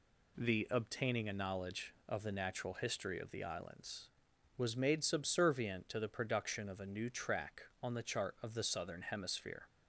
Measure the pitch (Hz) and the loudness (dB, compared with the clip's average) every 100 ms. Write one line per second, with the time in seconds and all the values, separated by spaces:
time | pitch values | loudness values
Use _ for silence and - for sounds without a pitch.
0 | _ - _ - 120 110 - 123 110 - | _ -20 _ -2 4 4 4 2 0 0
1 | 131 120 107 98 95 95 90 92 - - | 2 2 0 0 0 0 -2 -4 -8 -14
2 | - 110 107 98 92 - 92 - 117 - | -4 -2 0 0 -2 -2 -6 -2 -2 -2
3 | 98 87 - 95 90 85 50 50 - - | -2 -4 -4 -6 -4 -4 -6 -12 -10 -10
4 | - _ _ _ - - 120 120 131 160 | -12 _ _ _ -18 -2 0 4 4 4
5 | - 156 143 - 170 135 107 92 - 113 | 4 2 2 6 6 6 0 -2 -4 -2
6 | 107 - 113 110 - - 101 95 98 101 | -2 -2 2 2 2 -2 -4 -4 -4 -2
7 | 117 - - 95 76 - - _ 123 117 | -2 -2 0 0 0 -10 -18 _ -2 -2
8 | - 120 95 - 117 113 104 - 90 87 | -2 0 0 -2 -4 0 0 0 -2 -4
9 | 95 107 92 - - 80 - _ | -4 -2 -2 -4 -4 -10 -12 _